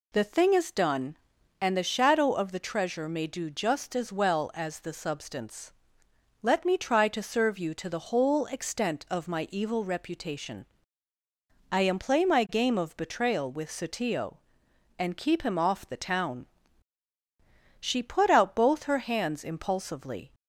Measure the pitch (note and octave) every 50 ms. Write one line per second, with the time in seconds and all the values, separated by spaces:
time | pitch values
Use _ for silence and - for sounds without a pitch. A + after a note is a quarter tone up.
0 | _ _ - G#3 G3+ G#3 - E4 F4+ F#4+ G4 F#4 E4 - _ G#3+ F3+ D#3 C#3 C3+
1 | C3 C#3 D#3 _ _ _ _ _ _ _ _ _ G3 F#3 F#3+ F#3 F3 - - -
2 | B3 C#4 D#4 D#4 D4 C4+ - - G3 F#3+ F3+ F3+ - - - A3 F#3 F3 - E3+
3 | D#3 D#3 E3 E3 D#3+ D#3 - F3+ E3+ D#3 C#3+ - - G#3+ B3+ - - - - B3
4 | A#3 - G3 F#3+ G3+ F#3+ E3+ D#3 D3 - - E3 E3 D#3+ D3+ - - D#3+ D#3 -
5 | - E3+ D3+ D3 - - - C3+ A2+ G#2+ - - - - _ _ _ _ _ _
6 | _ _ _ _ _ _ _ _ - A3 D4 E4+ - F4+ F#4 F4+ - - B3 G#3+
7 | G#3+ G#3+ G#3+ A3 G3+ - - A#3 A3+ A3 G3+ F#3+ F3 D#3 D#3+ - - F#3 E3+ E3
8 | - - A#3 A#3+ B3+ C#4 D4 D4+ B3+ - C4+ B3+ - - - - A3 F3 D#3 D3
9 | - _ F#3+ F3 D#3 F3+ F3 D#3+ D#3 - - G3 G#3+ G#3+ A#3 A3+ G#3 F#3 F3+ F3
10 | - - F3 _ - F3 C#3+ C#3 - - A#2 G2 A#2+ _ _ _ _ _ _ _
11 | _ _ _ _ _ _ _ _ _ _ _ _ _ _ F#3 F#3+ F#3+ F#3 F3+ F#3+
12 | - - C4 D#4 F#4 F#4+ D#4+ B3+ A3 - - A3 A#3+ B3+ A#3+ F#3+ E3 D#3 - -
13 | E3+ - - - A#3+ B3 A3 D#3+ C#3 C3 C3 D#3 D#3 - - - F3 D#3+ - -
14 | A#3+ A#3+ G3 C#3 A2 F#2 - - _ _ _ _ _ _ _ _ _ _ _ -
15 | F3+ F3 F3+ - - D4+ D#4+ E4 - B3 F#3+ E3 E3 F3+ G3 - - _ B2+ -
16 | - - F#3 F#3 F3+ D3+ B2 B2 - _ _ _ _ _ _ _ _ _ _ _
17 | _ _ _ _ _ _ _ _ _ _ _ _ _ _ _ - - - - B3+
18 | A#3+ - - F#4 G4+ G4+ E4 - - G3 - A3 A3+ C4 D#4 D4+ - - C#4+ C4+
19 | - - A#3 A3+ F#3 D#3 D#3 D3 - - D#3+ D#3+ - - F#3+ F#3+ - - E3 C#3
20 | - C3+ A#2 F2+ - C3+ _ _ _